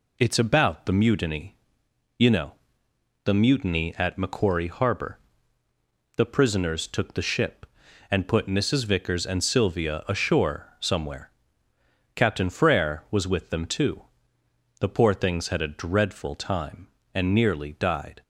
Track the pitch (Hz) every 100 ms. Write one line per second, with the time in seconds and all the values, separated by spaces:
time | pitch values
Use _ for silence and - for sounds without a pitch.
0 | _ _ 117 - 113 147 127 80 - 95
1 | 113 98 85 78 87 _ _ _ _ _
2 | _ _ 120 101 69 _ _ _ _ _
3 | _ _ - 101 117 135 95 82 82 -
4 | 90 - 92 - 104 87 85 - 127 104
5 | 73 - _ _ _ _ _ _ _ _
6 | _ - 113 - 131 101 87 82 - -
7 | - - - - 104 _ - _ - -
8 | _ 98 92 110 - 98 101 143 110 95
9 | - 90 - 92 - 131 101 87 78 76
10 | - 101 - 160 85 73 - _ - 90
11 | 73 67 - _ _ _ _ _ _ _
12 | _ - 117 - 92 - 160 117 78 76
13 | _ 104 92 87 - 82 82 - 135 -
14 | - _ _ _ _ _ _ _ 101 -
15 | 113 95 95 85 - 87 78 76 85 101
16 | 104 - 71 71 - 92 71 - 92 _
17 | _ 98 92 104 113 78 73 - 92 76
18 | - -